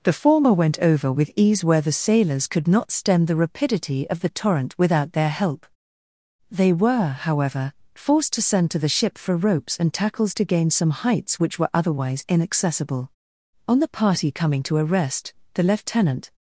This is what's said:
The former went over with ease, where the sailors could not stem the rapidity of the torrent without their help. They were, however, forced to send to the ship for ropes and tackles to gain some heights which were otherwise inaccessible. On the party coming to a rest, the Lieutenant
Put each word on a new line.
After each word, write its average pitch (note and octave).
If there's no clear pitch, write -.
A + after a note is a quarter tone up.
The F3
former D4
went E3
over D3+
with D3
ease, G#3
where D#3+
the D3+
sailors E3
could D#3
not F#3+
stem F3
the E3
rapidity E3
of E3+
the F3
torrent D#3+
without E3
their D#3
help. D3+
They F#3
were, G#3
however, C#3+
forced -
to A#3
send F3
to E3
the D3
ship -
for F3+
ropes F3
and E3+
tackles G#3+
to G3+
gain E3
some E3
heights -
which E3
were D#3+
otherwise C#3
inaccessible. D#3
On B3
the D#4
party F3
coming C#3+
to D3+
a D3+
rest, D#3+
the F3+
Lieutenant F#3+